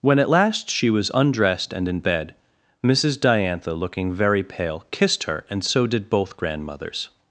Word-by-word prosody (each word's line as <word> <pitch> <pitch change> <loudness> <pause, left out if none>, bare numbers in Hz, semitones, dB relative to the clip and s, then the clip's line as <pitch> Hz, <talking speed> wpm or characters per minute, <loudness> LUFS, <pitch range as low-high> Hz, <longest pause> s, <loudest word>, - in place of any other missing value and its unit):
When 140 +2 +5
at 140 +1 +3
last 210 +5 +3
she 125 -11 +1
was 105 -2 +1
undressed 110 -9 +2
and 90 -1 -3
in 90 0 -3
bed, 85 -3 -2 0.5
Missus 135 +3 +3
Diantha, 95 - +1
looking 90 +2 -4
very 100 +2 +2
pale, 85 -4 -7
kissed 200 0 +2
her, - - -5
and 100 -1 -5
so 120 +6 +2
did 115 -3 -3
both 100 -3 -1
grandmothers. 75 -3 -6
100 Hz, 175 wpm, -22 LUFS, 90-130 Hz, 0.5 s, When